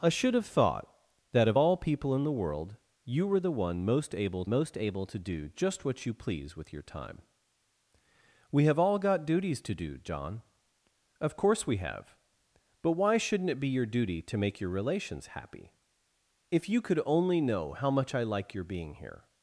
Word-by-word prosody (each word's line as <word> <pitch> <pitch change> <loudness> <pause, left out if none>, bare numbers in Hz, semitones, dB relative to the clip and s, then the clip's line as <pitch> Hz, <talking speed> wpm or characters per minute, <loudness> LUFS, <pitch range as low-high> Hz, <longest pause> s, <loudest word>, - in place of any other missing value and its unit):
I 170 - +7
should 255 +10 +2
have 240 -4 +2
thought - - +2 0.3
that, 115 -3 +6
of 110 +4 +6
all 170 +6 +7
people 145 -5 -1
in 135 - +1
the 145 -3 0
world, 80 +8 -4 0.3
you 150 +11 0
were 195 -1 +3
the 185 -1 0
one 90 - -2
most 135 +7 +1
able 95 -3 -3
most 140 +7 0
able 100 -3 -3
to 110 - -9
do 85 -5 -7
just 190 -1 -2
what 130 -1 -3
you 120 - -2
please 85 - -7
with 80 - -14
your 75 -1 -11
time." - - -13 1.3
"We 145 +1 +5
have 155 0 +5
all 195 +4 +5
got 195 -5 +2
duties 165 -3 0
to - - -5
do, 75 -6 -8
John." 80 - -8 0.8
"Of 155 -1 -2
course 215 +2 +3
we 120 -7 0
have; 95 - -8 0.7
but 165 +1 +2
why 215 +3 +5
shouldn't 210 -4 0
it 135 - -3
be 140 - 0
your 130 -2 0
duty 110 -7 -1
to 105 -2 -3
make 100 0 -1
your 95 -3 -4
relations 185 - -4
happy? - - -17 0.8
If 170 +1 +1
you 240 +3 +3
could 185 -8 +1
only 170 +3 +4
know 120 -7 -1
how 140 0 0
much 135 0 +1
I 120 -3 0
like 100 -2 -4
your 95 -3 -7
being 85 -5 -8
here?" - - -17
135 Hz, 200 wpm, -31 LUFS, -, 1.3 s, I